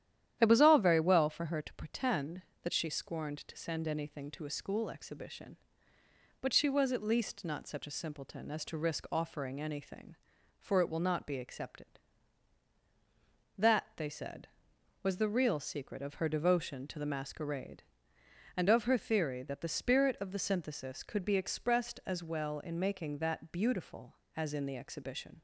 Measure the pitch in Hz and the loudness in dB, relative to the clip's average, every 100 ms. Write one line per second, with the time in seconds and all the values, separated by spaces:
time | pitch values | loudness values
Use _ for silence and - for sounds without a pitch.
0 | _ _ _ _ 220 226 302 302 190 165 | _ _ _ _ 6 8 10 8 8 6
1 | 160 180 151 - 151 156 - - 160 - | 6 6 4 0 -4 -4 -6 -10 -10 -4
2 | 262 175 139 180 _ _ 175 - 160 - | 0 0 -2 -8 _ _ -4 -2 -2 -6
3 | - 165 151 147 - - - 165 160 151 | -6 -6 -4 -6 -10 -12 -6 -2 -2 -2
4 | 147 - 143 - 147 - - 208 202 147 | -4 -8 -10 -8 -8 -6 -4 -2 -2 -6
5 | - - - - - 175 _ _ _ _ | -12 -10 -10 -12 -14 -16 _ _ _ _
6 | _ _ _ _ 269 - 285 277 269 254 | _ _ _ _ 0 2 4 4 2 2
7 | 214 233 214 - 170 147 - - - - | 2 2 0 -6 -4 -4 -6 -8 -8 -8
8 | 160 147 135 135 135 156 - 156 165 156 | -8 -8 -10 -10 -8 -6 -6 -2 -2 -2
9 | - 156 165 - 135 139 156 147 - - | -2 -2 -2 -4 -4 -4 -4 -6 -8 -16
10 | - 160 _ _ _ _ - 190 175 160 | -16 -20 _ _ _ _ 2 4 4 2
11 | 180 180 - 135 123 - 131 - - - | 0 0 -2 -6 -6 -8 -10 -10 -20 -20
12 | _ _ _ _ _ _ _ _ _ _ | _ _ _ _ _ _ _ _ _ _
13 | _ _ _ _ _ - 220 214 - - | _ _ _ _ _ 2 4 4 0 -6
14 | 151 - - - - _ _ _ _ _ | -6 -4 -8 -10 -16 _ _ _ _ _
15 | 196 185 214 220 254 151 - 147 131 120 | -2 2 2 4 4 2 -2 -6 -6 -6
16 | 139 - 160 151 165 180 - 131 139 151 | -8 -2 0 4 4 4 2 -8 -8 -4
17 | 147 139 139 - 147 143 - - _ _ | -2 -2 -4 -6 -4 -4 -6 -14 _ _
18 | _ _ _ - - - 175 233 233 254 | _ _ _ -20 -8 0 4 6 4 0
19 | - 220 151 127 143 139 165 - - 262 | 2 0 2 -2 -6 -6 -4 -2 4 4
20 | 277 - 190 196 - 190 156 - 131 131 | 4 0 -6 -4 0 0 -2 -8 -8 -10
21 | - 208 180 190 185 - - 240 233 - | -4 -4 0 0 0 -4 0 0 0 -10
22 | - 180 165 160 151 151 - 165 190 196 | -6 -4 -2 -2 -2 -4 -4 0 0 -2
23 | 151 147 160 160 - 170 226 208 - - | -6 -2 -2 -2 -6 0 0 0 -6 -14
24 | 123 _ _ - 156 147 139 131 - - | -14 _ _ -4 -2 -2 -2 -4 -8 -8
25 | 135 131 - 160 | -8 -8 -12 -18